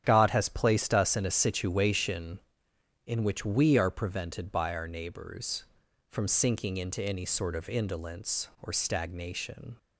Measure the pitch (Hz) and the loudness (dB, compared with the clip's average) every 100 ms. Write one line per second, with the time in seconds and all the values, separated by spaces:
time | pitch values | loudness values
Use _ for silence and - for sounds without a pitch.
0 | - 110 107 117 - - 117 110 - 107 | 8 8 8 4 0 2 4 4 4 2
1 | 95 110 95 - 117 - 98 92 104 98 | 4 0 0 2 0 0 0 2 2 2
2 | - 87 82 98 _ _ _ _ _ _ | -2 -4 -6 -12 _ _ _ _ _ _
3 | - 117 104 - 107 107 156 131 92 - | -4 0 0 0 0 4 6 6 4 0
4 | 104 95 87 - 90 87 82 85 82 82 | -4 -2 -6 -8 -4 -2 -2 -4 -6 -8
5 | 85 - 82 - - - - _ _ _ | -8 -10 -12 -10 -8 -8 -10 _ _ _
6 | _ - 104 - 127 110 101 92 92 95 | _ -4 -2 2 2 0 -2 -4 -4 -4
7 | 101 92 90 - 92 80 - 117 101 85 | -4 -4 -4 -2 -2 -2 -4 -2 -2 -4
8 | 82 85 - - - - - - - 95 | -6 -8 -6 -6 -8 -12 -6 -4 -2 -2
9 | 85 87 87 90 - - - 117 _ | -4 -6 -6 -6 -8 -10 -14 -14 _